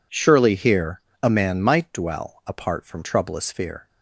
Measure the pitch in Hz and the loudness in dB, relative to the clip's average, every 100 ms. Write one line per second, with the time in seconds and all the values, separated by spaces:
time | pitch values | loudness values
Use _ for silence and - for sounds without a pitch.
0 | _ - - 147 120 95 120 98 82 87 | _ -2 4 6 6 2 2 2 0 -8
1 | _ _ 120 107 95 92 104 160 165 - | _ _ 2 2 2 0 2 2 0 -6
2 | 85 80 - _ - - - 85 _ 85 | -6 -6 -10 _ -14 -8 -6 -6 _ -14
3 | 80 107 87 80 - - 87 80 _ _ | -2 -2 -2 -8 -8 -8 -8 -10 _ _